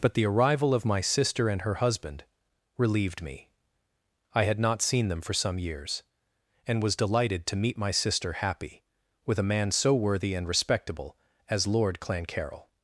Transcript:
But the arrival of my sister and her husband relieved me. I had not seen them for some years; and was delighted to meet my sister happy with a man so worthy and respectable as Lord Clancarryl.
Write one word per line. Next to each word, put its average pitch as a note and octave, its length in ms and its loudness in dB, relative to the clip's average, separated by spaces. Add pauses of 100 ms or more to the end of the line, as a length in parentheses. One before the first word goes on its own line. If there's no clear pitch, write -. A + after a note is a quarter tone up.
But - 140 2
the A2+ 100 4
arrival C3+ 480 4
of A#2+ 100 2
my G2+ 160 2
sister A#2+ 480 2
and G2+ 140 0
her G#2 140 0
husband F#2 480 -2 (540)
relieved G#2+ 440 2
me. C#2 300 -12 (840)
I A2 120 4
had G#2 140 0
not A2+ 220 2
seen A#2+ 260 0
them E2+ 140 -2
for - 120 -6
some F2+ 260 -2
years; D#2+ 440 -6 (640)
and A2+ 160 0
was G#2+ 140 2
delighted G#2 540 0
to - 80 -4
meet G#2+ 200 0
my G2+ 160 -2
sister F#2 420 -2
happy - 480 -6 (440)
with G#2+ 120 0
a G2+ 60 0
man G#2 280 0
so C#3 220 2
worthy G2+ 400 0
and F2+ 140 -4
respectable E2+ 720 -4 (320)
as G2+ 180 0
Lord G#2 320 0
Clancarryl. E2+ 720 -6 (140)